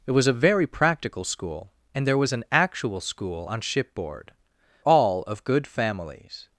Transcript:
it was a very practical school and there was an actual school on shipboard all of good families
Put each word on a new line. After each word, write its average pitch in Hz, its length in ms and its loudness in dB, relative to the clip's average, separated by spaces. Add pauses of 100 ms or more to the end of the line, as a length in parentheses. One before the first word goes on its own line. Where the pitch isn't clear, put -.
it 135 60 -4
was 131 160 4
a 135 60 4
very 165 340 2
practical 151 560 -2
school 90 480 -8 (220)
and 135 140 -2
there 135 100 2
was 135 160 0
an 117 180 -6
actual 135 500 0
school 85 460 -6
on 110 140 -6
shipboard - 680 -6 (500)
all 120 420 4
of 104 220 -8
good 143 220 0
families 95 840 -6 (100)